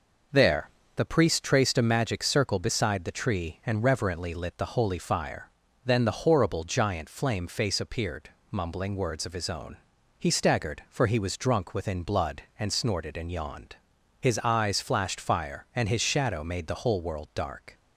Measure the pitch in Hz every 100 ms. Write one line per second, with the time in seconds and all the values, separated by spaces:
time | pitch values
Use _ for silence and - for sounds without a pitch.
0 | _ _ _ 139 107 73 - _ _ -
1 | 120 - 165 - - 135 127 - 117 113
2 | 113 107 - 147 135 98 98 - 113 101
3 | 90 - - 98 82 - - 107 123 135
4 | 101 85 87 82 87 - - - 107 87
5 | - 92 73 - - _ _ _ 123 123
6 | 113 - 160 156 107 82 82 - 107 85
7 | 78 - 143 98 87 - 104 95 110 -
8 | 98 65 - _ _ 104 85 87 98 98
9 | 87 78 - 87 - 85 - - _ _
10 | _ _ 175 - 175 120 80 73 - -
11 | 117 117 95 - 131 113 - 101 107 92
12 | 85 101 80 - - - 101 - 120 87
13 | 78 82 85 87 76 - - - _ _
14 | _ _ 131 110 120 113 107 98 - 107
15 | 95 - - 95 76 69 - - 107 117
16 | - 151 131 85 80 90 80 85 127 98
17 | 85 76 76 - 73 62 - - _